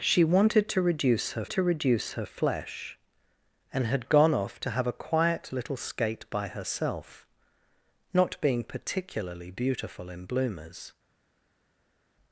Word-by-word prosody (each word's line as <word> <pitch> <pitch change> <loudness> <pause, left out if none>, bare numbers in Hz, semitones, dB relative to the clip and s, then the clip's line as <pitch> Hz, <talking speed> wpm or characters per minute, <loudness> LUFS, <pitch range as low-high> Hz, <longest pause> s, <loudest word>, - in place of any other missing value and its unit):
She 175 - +6
wanted 205 +6 +5
to 190 -3 +2
reduce 150 -10 +2
her 110 -2 -4
to 190 - +1
reduce 150 -10 +1
her - - -4
flesh, - - -4 0.7
and 130 -1 0
had 120 +1 -2
gone 155 +1 +7
off 100 -7 -2
to 135 - -2
have 125 +2 -1
a 120 - -3
quiet 165 -1 0
little 130 +2 -4
skate 110 -2 -3
by 105 0 -2
herself, - - -5 0.9
not 185 0 +3
being 125 -5 +2
particularly 90 - -6
beautiful 125 -5 -4
in 90 0 -10
bloomers. 90 -9 -4
130 Hz, 130 wpm, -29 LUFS, 110-165 Hz, 0.9 s, gone